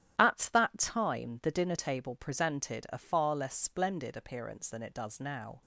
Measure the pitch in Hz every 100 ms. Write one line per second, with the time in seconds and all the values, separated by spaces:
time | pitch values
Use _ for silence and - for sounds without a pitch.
0 | _ - 214 - - 233 226 - - 226
1 | 196 117 120 117 160 156 180 170 - 131
2 | 131 120 - 131 165 143 - 113 - -
3 | - 170 151 147 131 - - - 185 185
4 | 120 - - 123 113 104 - 113 110 -
5 | 110 - 139 139 110 113